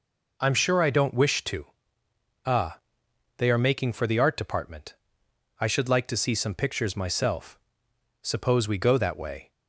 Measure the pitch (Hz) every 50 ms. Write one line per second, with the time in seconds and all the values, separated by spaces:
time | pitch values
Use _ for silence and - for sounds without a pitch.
0 | _ _ _ _ _ _ _ _ 131 135 131 - - - 185 180 170 147 123 143
1 | 139 135 - 120 139 147 - - - - - 78 71 _ _ _ _ _ _ _
2 | _ _ _ _ _ _ _ _ _ 131 127 117 90 80 - - _ _ _ _
3 | _ _ _ _ _ _ _ - 120 123 120 120 123 135 139 - 135 123 110 -
4 | 117 101 113 113 131 156 151 - 104 - - 90 73 - 80 78 - - - _
5 | _ _ _ _ _ _ _ _ _ _ _ _ 113 110 - 147 127 123 127 127
6 | 123 - 123 110 - - 117 - - 107 95 - - - - - 117 101 - 101
7 | 92 90 - - 127 120 90 - - - - _ _ _ _ _ _ _ _ _
8 | _ _ _ _ - - - 101 - 123 123 123 107 104 104 95 92 120 131 127
9 | 107 90 80 - 78 76 69 69 - _ _ _ _